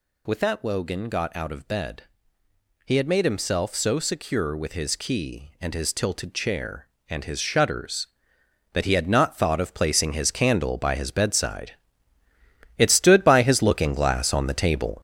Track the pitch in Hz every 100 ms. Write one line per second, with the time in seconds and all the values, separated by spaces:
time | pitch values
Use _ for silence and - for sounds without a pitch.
0 | _ _ - 107 208 214 113 98 87 92
1 | 113 95 82 85 78 73 - 104 69 57
2 | - _ _ _ _ _ _ _ - 131
3 | 135 190 175 101 - 90 95 - 107 139
4 | - 170 - 123 76 78 78 90 73 -
5 | - 120 69 58 71 _ 87 82 78 -
6 | 104 - 90 - 117 87 58 - _ _
7 | _ 78 69 71 - 151 147 64 - -
8 | - _ _ _ _ _ _ 87 95 92
9 | 82 117 151 - 87 80 90 - 82 71
10 | 80 76 73 - 123 107 69 64 69 67
11 | 69 - 104 - 60 50 - - _ _
12 | _ _ _ _ _ _ - - 113 -
13 | 180 190 175 131 120 131 104 - 76 69
14 | 71 65 - 71 67 69 90 69 58 50